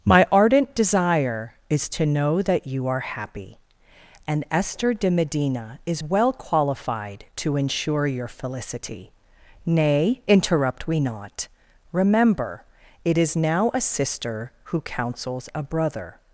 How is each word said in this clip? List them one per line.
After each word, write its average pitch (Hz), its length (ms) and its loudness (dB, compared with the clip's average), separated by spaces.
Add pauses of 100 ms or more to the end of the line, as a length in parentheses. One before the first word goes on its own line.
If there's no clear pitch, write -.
My 185 260 8
ardent 226 420 4
desire 165 800 0 (160)
is 147 200 0
to 160 180 0
know 147 340 2
that 185 240 0
you 131 220 -4
are 131 240 -4
happy; 104 480 -12 (680)
and 151 220 -2
Esther 226 460 -2
de 190 160 0
Medina 143 720 -2
is 165 180 -4
well 202 300 2
qualified 127 960 -2 (100)
to 143 220 -2
ensure 147 500 -2
your 123 220 -4
felicity. 123 840 -10 (540)
Nay, 160 600 2
interrupt 165 600 2
we 160 140 0
not: 107 480 -6 (420)
remember, 190 720 2 (400)
it 165 140 2
is 165 180 2
now 160 380 2
a 170 80 0
sister 117 720 -4 (100)
who - 160 -2
counsels 127 760 -6
a 151 80 -6
brother! 143 540 -4 (180)